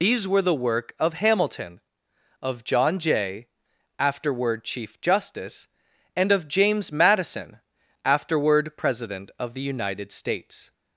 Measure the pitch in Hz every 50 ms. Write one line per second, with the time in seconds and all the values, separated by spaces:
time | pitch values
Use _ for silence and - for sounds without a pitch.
0 | 175 208 247 240 196 190 190 196 180 185 165 131 123 120 113 117 120 - - _
1 | 156 170 160 - 196 220 220 208 165 131 - - 107 87 87 95 _ _ _ _
2 | _ _ _ _ _ _ _ _ - 131 127 117 - - - 120 131 151 185 185
3 | 156 160 135 110 101 95 95 107 120 _ _ _ _ _ _ _ _ _ _ -
4 | 139 143 135 - - 151 131 120 123 120 113 113 _ - - 127 113 - - _
5 | - 175 185 208 - - - 101 92 104 - - - _ _ _ _ _ _ _
6 | _ _ _ - 190 202 202 190 156 143 - 190 196 208 214 214 190 - 151 151
7 | 165 190 214 190 170 - - 110 87 76 - - _ _ _ _ _ _ _ _
8 | - 131 143 147 - - 165 151 143 151 151 151 147 151 _ - - 147 123 113
9 | 120 98 101 92 98 - _ _ 123 120 117 131 139 139 135 123 107 98 98 98
10 | 101 98 - - - 120 113 90 - _ - - - - _ _ _ _ _